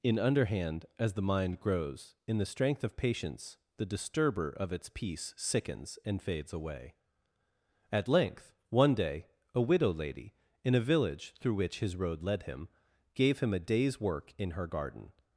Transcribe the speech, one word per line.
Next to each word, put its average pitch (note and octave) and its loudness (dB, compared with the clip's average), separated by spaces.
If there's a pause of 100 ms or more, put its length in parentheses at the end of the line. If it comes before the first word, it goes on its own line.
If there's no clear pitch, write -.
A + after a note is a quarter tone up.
In A2+ 4
underhand G2+ 2 (100)
as A2+ 0
the G2+ -4
mind F#2+ 0
grows E2 -2 (100)
in A2+ 0
the G2+ 2
strength - -2
of A#2 -6
patience, - -4 (180)
the A2 -2
disturber G2 0
of F2+ -6
its - -8
peace - -8
sickens - -4
and G2+ -2
fades D#2 -6
away. D#2 -8 (960)
At G#2 0
length, C#3+ 2 (160)
one C3 6
day, D#2+ -2 (260)
a B2 2
widow B2+ 4
lady D2 -8 (300)
in B2+ 4
a A#2+ 4
village B2+ 0
through A#2+ 0
which F#2+ 0
his F#2 -2
road E2+ -2
led G2 -2
him, C2+ -8 (460)
gave C3+ 4
him A2+ 2
a F#2 2
day's A#2 2
work F2+ -2
in F#2 -2
her E2+ -4
garden. D2 -6 (220)